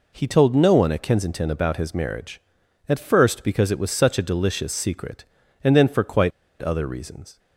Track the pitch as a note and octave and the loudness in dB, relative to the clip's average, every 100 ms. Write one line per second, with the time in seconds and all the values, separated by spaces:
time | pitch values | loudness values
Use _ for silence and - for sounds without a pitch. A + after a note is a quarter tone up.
0 | _ - C3+ D#3+ C3+ C3 F3+ E3 E2+ D#2 | _ -8 0 4 4 4 4 4 4 -2
1 | - A2 F#2+ - D#2+ D2+ E2+ D#2+ D#2+ F2 | 0 0 -2 -4 -4 -2 -2 -2 -4 -4
2 | C#2 A1+ - - _ _ _ _ - C#3+ | -6 -8 -12 -20 _ _ _ _ -4 -4
3 | - G#3 B2 - - - G2 F2+ F#2+ - | 0 2 2 2 -4 0 0 0 -4 0
4 | C3 - F2+ F2 F#2+ - D#2 - G#2 E2 | 0 0 -4 -2 -2 -4 -8 -6 -6 -6
5 | - - _ _ _ _ C3+ C#3+ C#3 - | -12 -16 _ _ _ _ 2 4 4 0
6 | G#2 - F2+ _ _ _ - E2 C#2+ B1+ | 0 0 0 _ _ _ -6 -4 -4 -8
7 | - - F#2+ _ _ | -14 -16 -20 _ _